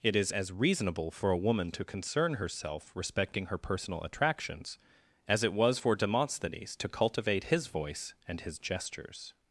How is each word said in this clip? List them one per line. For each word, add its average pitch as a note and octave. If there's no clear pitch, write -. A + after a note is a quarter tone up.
It G#2+
is G2+
as F#2+
reasonable F#2
for G2
a F#2
woman F#2+
to -
concern D3
herself D#2
respecting F#2+
her F#2
personal F2+
attractions -
as G#2
it G2+
was A#2
for A#2+
Demosthenes -
to -
cultivate G#2
his D#3+
voice -
and E2+
his D#2
gestures. -